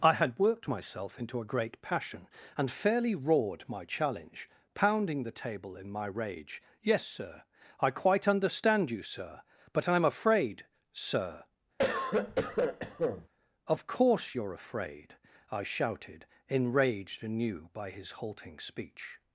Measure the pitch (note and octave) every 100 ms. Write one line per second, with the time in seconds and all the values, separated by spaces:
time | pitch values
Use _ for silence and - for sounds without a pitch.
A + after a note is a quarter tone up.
0 | D#3+ D3+ D3 A#2 G3+ A3+ - G#2 - F#2+
1 | G2 - A#2 B2 G#2+ B2+ A2+ - - E3+
2 | - - - - - - C3+ - G#3 A#3
3 | A#3 F#3 C3+ D#3 G#2+ E2+ - G#2 F2 -
4 | D3+ F#2+ D2+ - - _ _ - G3+ G#3+
5 | G3 C#3+ A#2 - B2+ G#2 F#2+ F#2 G2 G#2
6 | G#2 G2 A2 E2+ D2+ - _ _ A2 E3+
7 | - - F#2 D#2 _ _ - - C3 C3
8 | F#3+ G3 G3+ G3 F3+ - A3+ G#3+ D3+ A2
9 | - - F2 D#2 _ _ - D#3 F3+ F3
10 | D#3+ - A3 A3 B2 - - _ _ -
11 | - B2+ F2+ D#2 - _ _ _ C4+ -
12 | - G#3 - - - - D#3+ - - -
13 | D#3+ F#2+ - _ _ _ - D#3 - -
14 | B3+ G#3+ - B2+ G2+ F2 - A2+ F2 D2
15 | - - _ - _ G#2 F#2+ - B2+ -
16 | - E2+ - _ _ C3+ B2 C3 C3 G2+
17 | F#2 - A2 A2 A#2 F2+ E2 A2 G2+ G2
18 | F#2 - A2 G2+ - D#2+ - - G#2+ -
19 | - - _